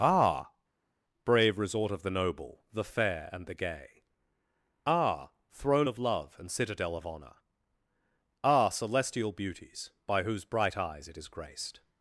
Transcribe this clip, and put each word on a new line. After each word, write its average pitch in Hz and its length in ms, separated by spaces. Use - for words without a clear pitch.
Ah! 110 460
brave 113 360
resort 107 320
of 98 100
the 98 80
noble, 87 540
the 107 100
fair 92 480
and 90 140
the 90 80
gay! 80 480
Ah! 123 420
throne 143 360
of 120 140
love, 107 400
and 90 100
citadel 98 480
of 82 120
honour! 78 300
Ah! 131 240
celestial 113 640
beauties, - 560
by 98 200
whose 104 200
bright 104 320
eyes 80 320
it 80 80
is 78 100
graced! - 540